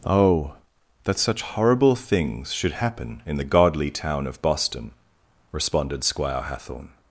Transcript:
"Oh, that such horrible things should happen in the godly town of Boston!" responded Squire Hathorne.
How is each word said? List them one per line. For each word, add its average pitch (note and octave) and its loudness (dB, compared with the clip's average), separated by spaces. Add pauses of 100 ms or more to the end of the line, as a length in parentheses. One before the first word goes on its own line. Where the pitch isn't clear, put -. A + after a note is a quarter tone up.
"Oh, F2 4 (500)
that G2 -2
such - -2
horrible B2 4
things C#2 -2
should E2+ -2
happen C#2 -6
in D2+ -4
the C#2+ -4
godly D2+ 4
town D2 -4
of C2 -10
Boston!" C2 -2 (600)
responded C#2+ -4
Squire C2+ -4
Hathorne. C2 -12 (200)